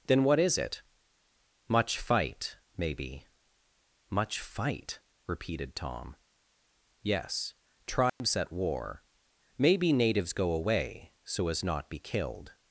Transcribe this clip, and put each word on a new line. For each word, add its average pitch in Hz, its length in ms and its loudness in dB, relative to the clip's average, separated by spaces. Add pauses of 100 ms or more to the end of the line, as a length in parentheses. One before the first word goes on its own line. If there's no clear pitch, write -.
"Then 131 160 6
what 143 160 6
is 175 180 4
it?" - 240 -4 (840)
"Much 113 320 2
fight, - 580 0 (180)
maybe." 69 520 -4 (800)
"Much 101 300 -2
fight?" - 600 -6 (280)
repeated 78 480 -6
Tom. 62 400 -8 (880)
"Yes, - 500 -2 (320)
tribes - 500 0
at 90 160 -2
war. 73 540 -4 (520)
Maybe 170 360 4
natives 110 400 4
go 90 180 2
away 95 640 -2 (100)
so - 260 -2
as 82 140 -2
not 80 260 -2
be 76 100 -8
killed." 71 560 -6 (140)